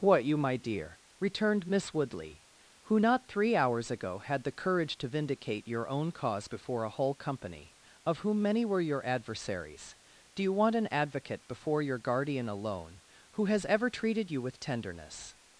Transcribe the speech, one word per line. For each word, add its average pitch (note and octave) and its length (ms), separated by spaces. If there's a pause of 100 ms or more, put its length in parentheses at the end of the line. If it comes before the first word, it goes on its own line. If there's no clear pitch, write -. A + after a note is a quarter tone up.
"What F3 220
you, D3 100
my C#3 220
dear," G2+ 400 (220)
returned G#3 480
Miss G3 260
Woodley, F2 480 (420)
"who A3 160
not A#3+ 280
three G#3+ 260
hours B2 380
ago G2 280
had C3+ 260
the C3+ 60
courage F3+ 480
to B2+ 100
vindicate C3+ 580
your A#2 220
own D3+ 220
cause G#2 360
before A#2 380
a G#2+ 60
whole C#3 260
company, F2 600 (300)
of D#3+ 140
whom G#3+ 200
many G#3 240
were G3 160
your D3 240
adversaries; G#2+ 920 (400)
do G3 80
you F#3+ 80
want A3 240
an A3 160
advocate C#3+ 560
before D3+ 340
your C3+ 160
guardian B2+ 500
alone, G2 540 (300)
who G#3+ 140
has G#3 200
ever G#3+ 240
treated A3 420
you C#3 120
with B2+ 180
tenderness?" F#2+ 760 (240)